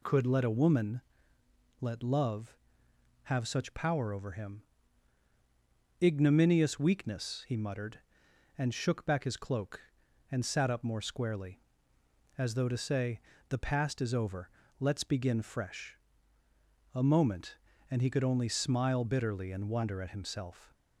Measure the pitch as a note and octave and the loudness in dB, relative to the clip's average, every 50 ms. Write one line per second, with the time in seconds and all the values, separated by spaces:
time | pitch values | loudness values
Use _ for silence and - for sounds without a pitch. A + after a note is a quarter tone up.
0 | _ - - C#3 B2 B2 B2+ C3+ B2+ A#2 A2 A#2 D3 E3+ D#3 A#2+ G#2+ G#2 A#2 B2+ | _ 2 2 2 4 4 2 2 2 2 2 4 6 6 6 4 2 0 -4 -8
1 | _ _ _ _ _ _ _ _ _ _ _ _ _ _ _ _ B2 A#2+ A#2 A#2 | _ _ _ _ _ _ _ _ _ _ _ _ _ _ _ _ -4 -4 -4 -4
2 | A#2+ A#2+ C3+ D3 C#3+ A#2 G#2+ G#2+ A2+ - - _ _ _ _ _ _ _ _ _ | -2 0 0 2 2 0 -2 -6 -10 -14 -20 _ _ _ _ _ _ _ _ _
3 | _ _ _ _ _ - C3+ B2 A2+ - - - - - _ - - D#3+ E3+ D3+ | _ _ _ _ _ -4 -2 -2 -2 -2 -2 -4 -4 -4 _ -4 -2 -2 0 0
4 | A#2+ G#2 G2+ G2 G2 G2+ F2+ A2+ G#2+ G2+ G2+ G#2+ - _ _ _ _ _ _ _ | -2 -2 -4 -6 -8 -8 -8 -8 -10 -10 -12 -14 -18 _ _ _ _ _ _ _
5 | _ _ _ _ _ _ _ _ _ _ _ _ _ _ _ _ _ _ _ _ | _ _ _ _ _ _ _ _ _ _ _ _ _ _ _ _ _ _ _ _
6 | F3 F3 D3+ C#3 D3 D3 D3 D#3 E3 E3+ F3 E3 D#3 C#3+ - - C#3+ E3+ G3 - | 2 2 4 6 6 6 8 8 8 6 6 6 4 2 0 0 2 2 2 2
7 | - A2+ G2+ F2+ - - - - - - B2+ A2 G#2+ G#2 G2 G2 G#2 A2 - - | -2 -8 -6 -6 -8 -10 -10 -12 -6 -6 -4 -4 -2 -4 -6 -6 -8 -10 -12 -14
8 | _ _ _ _ _ _ _ _ _ _ _ - C3+ B2 A#2+ - - F3+ E3 - | _ _ _ _ _ _ _ _ _ _ _ -2 -2 -2 -2 0 0 0 0 0
9 | - - D3 C3+ - C3 - - - - C3+ A2 G2 - - - - _ _ _ | 0 0 0 0 0 -4 -6 -6 -4 -2 -2 -2 -2 -6 -12 -18 -18 _ _ _
10 | _ _ _ _ _ _ C3+ B2+ A#2 - - D#3 C3+ B2+ A#2+ A#2 - A#2 A2+ A2 | _ _ _ _ _ _ -4 -2 -2 0 0 0 2 2 0 -2 -2 -4 -4 -4
11 | - - - - A#2+ A2+ A2 G2 F#2+ F#2 F#2 _ _ _ _ _ _ _ _ _ | -6 -6 -4 -4 -2 -2 -2 -4 -6 -10 -14 _ _ _ _ _ _ _ _ _
12 | _ _ _ _ _ _ _ - C3 A#2+ A2 C3 B2+ B2 B2 A#2 - - D3 C3 | _ _ _ _ _ _ _ -4 -4 -2 0 0 0 0 0 -4 -2 -2 0 0
13 | B2 A#2+ A#2 - _ - - - _ _ C3+ A#2+ - - D3 C#3+ D3+ C#3+ - - | 0 -2 -4 -6 _ -20 -20 -20 _ _ -6 -4 -2 0 0 0 0 -2 -2 -4
14 | C3+ A#2 B2+ A#2+ A2+ G2+ F#2 F#2 F2+ - _ - _ _ _ _ C3 C#3 D3 - | -2 0 0 0 0 0 -4 -8 -10 -12 _ -20 _ _ _ _ 0 0 0 0
15 | - _ D3 C3 B2 C3 A#2 A2+ A2 - - B2 G2+ - - - - - - _ | 0 _ 0 0 2 2 0 0 -2 -2 -6 -6 -6 -6 -8 -14 -14 -14 -18 _
16 | _ _ _ _ _ _ _ _ _ _ _ _ _ _ _ _ _ _ - B2+ | _ _ _ _ _ _ _ _ _ _ _ _ _ _ _ _ _ _ -2 2
17 | B2+ C#3 D3+ E3 D#3+ A#2 F#2+ E2+ - - - _ _ _ _ _ _ _ C3+ B2 | 4 4 6 6 4 4 2 -2 -8 -14 -18 _ _ _ _ _ _ _ -2 0
18 | B2+ C3 - C#3 C3 B2+ B2+ B2 A#2+ A2+ - - - - B2+ A#2+ B2+ C3 C3 B2 | 0 2 2 2 2 2 2 2 0 0 -2 -2 0 0 2 2 2 2 2 0
19 | A#2+ G#2+ C3 C3 A#2 A2 G#2 F#2+ F#2+ F#2 F#2 F#2+ G#2 G#2 A2+ A#2 A2+ G#2 G2 F#2+ | 0 0 0 0 0 -2 -4 -4 -6 -6 -6 -4 -4 -2 -2 -2 -2 -2 -4 -6
20 | F#2 F2+ - G#2 F2+ - - A2+ F#2+ F2 - - - - _ _ _ _ _ _ | -6 -8 -8 -10 -8 -8 -8 -8 -10 -10 -14 -18 -20 -20 _ _ _ _ _ _